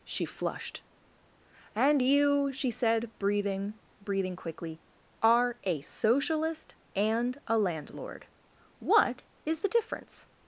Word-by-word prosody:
She - - -3
flushed. - - -5 0.9
"And 275 +5 +4
you," 285 +1 +4
she 265 -1 -1
said, 225 0 +1
breathing 200 0 0 0.3
breathing 195 -2 -1
quickly, 165 -2 -7 0.4
"are 235 +2 +4
a 175 -6 0
Socialist 310 - 0 0.2
and 230 +6 +1
a 225 0 +2
landlord. 165 -8 -4 0.5
What - - +3 0.2
is 320 0 0
the 400 - 0
difference?" 455 0 -2
230 Hz, 110 wpm, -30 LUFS, 200-280 Hz, 0.9 s, And